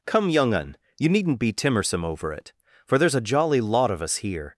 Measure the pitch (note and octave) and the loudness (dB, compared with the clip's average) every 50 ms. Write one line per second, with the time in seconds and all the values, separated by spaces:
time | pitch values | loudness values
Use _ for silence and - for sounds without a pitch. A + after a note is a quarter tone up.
0 | _ - - A3 G#3 F3+ D#3 D3+ C3+ A#2+ G#2+ E2+ D2 C#2 C#2+ _ _ _ _ - | _ 0 0 0 2 2 2 2 2 2 0 0 -2 -6 -14 _ _ _ _ -2
1 | C#3 D#3+ F#3 G#3+ F#3+ E3+ C#3 A2 A#2+ A2+ G#2 - - C#3+ B2+ G#2 F2+ - - F2+ | 0 2 2 2 2 0 0 0 0 -2 -2 0 -2 0 0 2 0 0 -2 -2
2 | E2+ E2 D#2+ D#2 - D#2 D#2 - - - _ _ _ _ _ _ _ - C3 C3+ | -2 -4 -6 -6 -6 -8 -8 -10 -14 -20 _ _ _ _ _ _ _ 0 2 2
3 | E3 D#3+ C#3+ C3 A2+ G#2 B2+ C#3+ D#3+ D#3+ D3 B2+ A2+ G#2 A2 B2 B2+ A2 G2 D#2 | 4 2 2 0 -2 0 0 0 2 2 2 2 2 2 2 2 2 2 0 -4
4 | E2 D#2+ - - - G#2 F#2 D#2+ D2 D2 - | -4 -6 -6 -6 -4 -6 -6 -6 -8 -10 -14